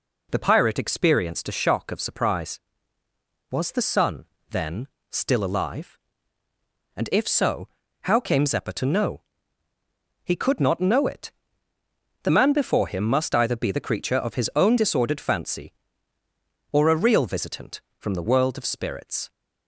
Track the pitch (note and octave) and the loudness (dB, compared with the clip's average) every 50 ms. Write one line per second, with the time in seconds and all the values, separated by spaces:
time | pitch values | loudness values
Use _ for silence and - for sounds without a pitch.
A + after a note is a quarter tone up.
0 | _ _ _ _ _ _ - A#2+ - - G#3+ G#3+ C3 A2+ - - A#2 - - - | _ _ _ _ _ _ -4 -2 2 4 4 4 4 2 0 0 -2 -2 0 2
1 | - E3 D3+ A2+ F#2 E2 D#2+ - - - - - - E3 C3+ F#2+ - - - - | 4 4 4 4 2 -2 -4 -4 -6 -4 -6 -2 0 0 0 0 -2 -8 -8 -6
2 | - - - - B2+ A2 F#2+ F2 D#2+ - - - _ _ _ _ _ _ _ _ | -6 -8 -4 0 0 0 0 0 -2 -6 -8 -10 _ _ _ _ _ _ _ _
3 | _ _ _ _ _ _ _ _ _ _ - D3 F3 - - B3 A3+ - - G#3 | _ _ _ _ _ _ _ _ _ _ -4 -2 -2 -2 -2 0 0 2 2 2
4 | E3+ A#2+ D#2+ C#2 D#2+ _ _ _ _ _ - G2 D#2+ D#2 E2 G2+ C3+ - _ _ | 0 0 -2 -6 -14 _ _ _ _ _ -4 -4 -4 -2 -4 -6 -8 -8 _ _
5 | _ _ - - - - B2+ A2 G2+ F#2 G2 G2 E2+ C#2 D#2 B2+ E3+ - - _ | _ _ -6 -6 -2 0 0 0 0 -2 -2 -2 -2 -2 -6 -10 -12 -14 -20 _
6 | _ _ _ _ _ _ _ _ _ _ _ _ _ _ _ _ _ _ _ F3+ | _ _ _ _ _ _ _ _ _ _ _ _ _ _ _ _ _ _ _ -8
7 | - - - G#3 A3 - - - G3 C3+ D#2+ C2+ F#2 _ _ _ _ _ _ _ | -4 -2 -2 -2 0 0 0 0 0 0 -2 -4 -10 _ _ _ _ _ _ _
8 | - - G3+ B3 - - E3+ C3+ D3 C#3 - G2 - - - - C3 C3+ D#3+ G#3 | -2 0 0 0 2 2 2 2 2 2 0 -2 -4 -6 -6 -2 -2 0 0 0
9 | G#3 A#2+ D2 - _ _ _ _ _ _ _ _ _ _ _ _ _ _ _ _ | 0 -2 -4 -8 _ _ _ _ _ _ _ _ _ _ _ _ _ _ _ _
10 | _ _ _ _ _ - F3+ - - B3+ C4+ - D3 C3 E3 - F#3 F#3 A3 C4+ | _ _ _ _ _ -4 -4 0 0 0 2 2 2 2 2 2 2 2 2 2
11 | D4 - - - - - _ _ _ _ _ _ _ _ _ _ _ _ _ _ | 0 -2 -4 -8 -16 -18 _ _ _ _ _ _ _ _ _ _ _ _ _ _
12 | _ _ _ _ _ D3 D3+ F#3+ B3 D4 C#4 D4+ C4+ - D#3+ A#2+ G2 - - F#2+ | _ _ _ _ _ 2 4 4 4 4 2 2 0 2 2 0 0 0 -2 -2
13 | G#2 A2 B2 D3+ D#3 - - A#2+ A#2 A2+ A#2+ A#2 - G2+ - C#3 - - A#2+ G2+ | 0 0 0 0 0 0 2 0 2 2 0 -2 -2 -2 -2 -2 -2 -2 -4 -4
14 | - - B2 C3 - A#2 - - A2+ - _ D3 F3 G#3+ A#3+ A3+ A3 - - C3+ | -2 -2 -2 -2 -2 -2 -2 -2 -4 0 _ 2 4 4 4 4 2 2 2 0
15 | A#2+ A#2 D3 C#3+ - - A2+ F2+ - - - - C#2 D2+ _ _ _ _ _ _ | 0 0 -2 -4 -2 -2 -2 -2 -2 -4 -4 -4 -6 -14 _ _ _ _ _ _
16 | _ _ _ _ _ _ _ _ _ _ _ _ _ _ - D3 D3+ D#3+ D#3+ D#3+ | _ _ _ _ _ _ _ _ _ _ _ _ _ _ 2 2 4 4 2 4
17 | F#3 B3 A#3 E3+ B2+ G2 F#2+ F2 - - - - A#1 - - - _ _ _ _ | 4 4 4 4 2 0 -2 -4 -4 -6 -10 -12 -12 -14 -14 -16 _ _ _ _
18 | - G#2+ G2 F2 E2+ G2+ B2+ C3 C3 C3 B2+ C#3 - - - - - E2+ C#2 - | -4 -4 -2 -2 0 2 2 2 2 0 -2 -4 -4 -4 -4 -4 -4 -6 -6 -8
19 | - _ - - - - _ _ _ _ _ _ _ | -8 _ -6 -6 -6 -8 _ _ _ _ _ _ _